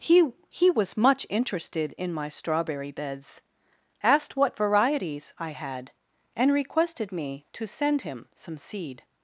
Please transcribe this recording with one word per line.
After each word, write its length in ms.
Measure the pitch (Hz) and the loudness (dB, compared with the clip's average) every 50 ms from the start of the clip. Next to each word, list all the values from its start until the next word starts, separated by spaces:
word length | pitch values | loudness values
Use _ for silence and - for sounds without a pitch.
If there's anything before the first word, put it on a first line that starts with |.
He 300 | - - 339 359 339 262 - _ _ _ | 4 6 6 6 6 4 0 _ _ _
he 220 | - - 349 370 | 0 4 4 4
was 260 | 320 247 196 - - | 6 4 0 0 0
much 300 | 214 220 269 269 - - - | 4 4 4 4 2 -2 -2
interested 640 | 208 220 247 - - 165 - - - 165 156 147 - | -2 -2 0 0 -2 -6 -6 -4 -4 -4 -4 -4 -4
in 160 | - 180 180 170 | -6 -6 -4 -4
my 160 | 156 147 151 | -4 -6 -6
strawberry 640 | - - - 170 156 160 165 165 147 139 139 143 139 | -8 -8 -2 0 0 0 0 -2 -4 -4 -6 -8 -6
beds, 480 | - 151 139 139 139 139 - - - _ _ _ _ _ _ _ _ _ _ _ _ | -6 -6 -6 -6 -8 -12 -18 -20 -20 _ _ _ _ _ _ _ _ _ _ _ _
asked 360 | - 214 269 302 - - - | 2 4 4 4 2 -4 0
what 180 | 269 277 269 - | 2 2 2 2
varieties 760 | - 214 208 208 202 226 277 302 277 196 160 147 147 - - _ - | -2 0 2 4 4 4 2 0 -2 -2 -4 -6 -8 -10 -14 _ -10
I 80 | 170 160 | -10 -8
had, 420 | 147 131 160 139 131 127 127 135 _ _ _ _ _ _ _ _ _ | -8 -8 -8 -6 -6 -8 -8 -12 _ _ _ _ _ _ _ _ _
and 160 | - 247 285 285 | 2 2 4 4
requested 580 | 285 269 - - 311 339 330 - - 220 190 | 2 -2 0 0 0 0 0 -2 -8 -6 -4
me 360 | 190 175 147 139 139 143 _ _ | -4 -6 -4 -4 -6 -8 _ _
to 160 | - - 226 | -10 -8 -8
send 360 | 202 - - 285 294 294 277 | -8 -4 -2 0 0 0 0
him 280 | - 170 131 117 - _ _ | -2 -6 -8 -10 -12 _ _
some 220 | - - - 160 | -16 -10 -10 -10
seed. 480 | 147 - - - 202 175 143 127 131 _ _ _ _ | -10 -10 -10 -8 -8 -6 -8 -10 -12 _ _ _ _